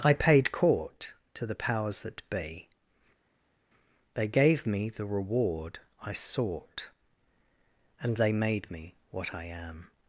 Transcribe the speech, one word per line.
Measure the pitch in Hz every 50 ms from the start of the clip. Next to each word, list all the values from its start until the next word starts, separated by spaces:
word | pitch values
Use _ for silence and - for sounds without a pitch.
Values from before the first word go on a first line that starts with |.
| -
I | 151 143
paid | - - 165 156 139 131 -
court | - - - 170 123 85 78 - _ _ - - - _ _ _ _
to | - 120
the | 107 107 -
powers | - - 117 110 107 104 104 -
that | - 110 - - _ _
be. | 110 95 78 78 80 90 - _ _ _ _ _ _ _ _ _ _ _ _ _ _ _ _ _ _ _ _ _ _ _ _ _ _ _ _ _ _
They | 120 110
gave | 107 110 135 139 156 165 139 -
me | 113 101 98 104 113
the | - - 104
reward | 101 104 101 98 95 110 127 120 95 80 80 80 82 - - - _ _ _
I | - 104 98
sought; | - - - - - 120 98 85 76 - _ _ - - - _ _ _ _ _ _ _ _ _ _ _ _ _ _ _ _ _ _ _ _ _ _
and | - 120 113
they | 107 113 107
made | 107 107 110 110 110 104 - -
me | 87 80 80 87 _ _ _ _
what | - 92 92 - -
I | 87 82
am." | 85 85 85 85 85 80 82 85 - _ _ _